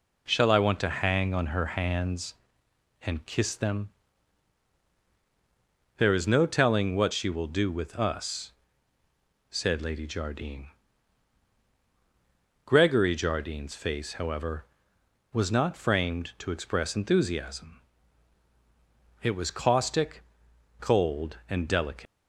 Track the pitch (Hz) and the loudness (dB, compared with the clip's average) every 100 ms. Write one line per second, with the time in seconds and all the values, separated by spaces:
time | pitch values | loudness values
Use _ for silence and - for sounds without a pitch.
0 | _ _ - - 117 107 101 95 90 - | _ _ -4 2 6 6 6 2 -2 0
1 | 95 95 95 92 85 87 80 - 90 87 | 0 2 0 0 0 -2 -2 -2 -2 0
2 | 90 87 - - _ _ _ _ _ _ | -2 -4 -8 -16 _ _ _ _ _ _
3 | - 80 - - 110 - 107 101 101 _ | -6 -6 -4 -2 -2 -2 -2 -2 -6 _
4 | _ _ _ _ _ _ _ _ _ _ | _ _ _ _ _ _ _ _ _ _
5 | _ _ _ _ _ _ _ _ _ - | _ _ _ _ _ _ _ _ _ 2
6 | 110 95 87 127 165 - 127 110 98 92 | 4 4 4 2 2 2 2 4 0 2
7 | 101 - 98 82 82 85 101 82 80 - | 0 0 -4 -4 -4 -2 -2 -2 -6 -2
8 | 107 - - - - _ _ _ _ _ | -2 -2 -8 -10 -14 _ _ _ _ _
9 | _ _ _ _ _ - 98 80 80 78 | _ _ _ _ _ -4 -2 -2 -4 -6
10 | 78 85 76 71 76 69 69 _ _ _ | -8 -8 -8 -8 -10 -12 -16 _ _ _
11 | _ _ _ _ _ _ _ _ _ _ | _ _ _ _ _ _ _ _ _ _
12 | _ _ _ _ _ _ - 139 170 131 | _ _ _ _ _ _ 4 6 6 4
13 | 92 82 85 80 76 76 71 - 85 73 | 2 2 0 -2 -4 -10 -10 -8 -6 -6
14 | 73 - 82 78 80 78 - _ _ _ | -8 -6 -4 -4 -6 -8 -12 _ _ _
15 | _ _ _ 117 92 113 160 - - 98 | _ _ _ -2 0 2 0 -2 0 2
16 | 87 85 85 - - 85 - 87 82 104 | 2 -4 -8 -10 -8 -8 -2 -2 -2 -4
17 | 101 180 107 82 67 67 80 - _ _ | 2 2 2 -4 -6 -14 -16 -20 _ _
18 | _ _ _ _ _ _ _ _ _ _ | _ _ _ _ _ _ _ _ _ _
19 | _ _ 120 92 87 - 123 127 - 160 | _ _ -4 -2 -6 0 2 4 2 -2
20 | 151 - _ _ _ _ _ _ - 110 | -2 -6 _ _ _ _ _ _ 2 4
21 | 85 73 80 - - 92 80 92 73 73 | 4 -2 -8 -10 -6 -6 0 0 0 -10
22 | - _ | -20 _